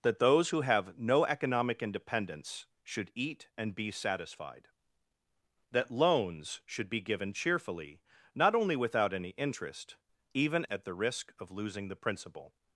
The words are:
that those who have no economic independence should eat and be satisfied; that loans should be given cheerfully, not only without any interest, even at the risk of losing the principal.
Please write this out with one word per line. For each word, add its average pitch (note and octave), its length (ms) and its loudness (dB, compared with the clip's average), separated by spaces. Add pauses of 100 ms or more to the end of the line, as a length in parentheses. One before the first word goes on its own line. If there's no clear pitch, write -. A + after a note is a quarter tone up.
that A#2 180 2
those C#3+ 300 6
who D#3+ 120 2
have G#2+ 360 2
no B2+ 280 4
economic B2 580 0
independence G2+ 800 -6 (180)
should - 300 -8
eat C#3+ 340 -8 (100)
and A2 180 -4
be G#2+ 160 -4
satisfied; E2+ 760 -6 (1040)
that B2 200 0
loans A#2 760 2
should G#2 240 -6
be A2+ 120 -4
given G2 320 -4
cheerfully, E2+ 680 -4 (320)
not F#3+ 220 4
only G3+ 200 2
without A2+ 380 2
any F2+ 180 -4
interest, - 680 -6 (360)
even D3+ 360 2
at G2+ 140 -4
the F#2+ 100 -6
risk G#2+ 460 -4
of F2+ 120 -12
losing G2+ 360 -6
the F#2+ 80 -8
principal. F2 580 -8 (220)